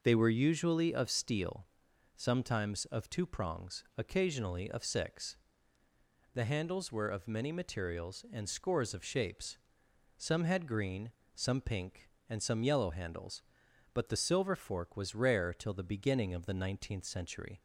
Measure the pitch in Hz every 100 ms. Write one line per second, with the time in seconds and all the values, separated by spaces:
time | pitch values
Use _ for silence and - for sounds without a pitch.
0 | 123 117 113 113 143 160 170 165 165 127
1 | 120 - - 110 87 - - _ _ _
2 | _ - - 127 123 113 104 101 - 117
3 | - - 180 - 90 85 92 - - -
4 | 110 190 185 139 101 90 95 117 - 110
5 | 82 - - - _ _ _ _ _ _
6 | _ _ _ 127 117 147 165 185 - 113
7 | 107 98 117 110 139 175 - - 90 85
8 | 85 - 240 117 101 - 190 175 117 95
9 | - 139 95 - - - _ _ _ _
10 | _ _ - 160 165 185 160 110 95 92
11 | 113 _ _ - - 127 - 107 92 -
12 | - _ _ 110 - 113 123 147 98 82
13 | 85 - 87 - _ _ _ _ _ 123
14 | - 110 - 180 190 185 - 92 87 -
15 | 95 107 127 110 87 87 110 95 90 101
16 | 135 135 98 87 87 95 95 98 - 98
17 | - 98 85 - - 92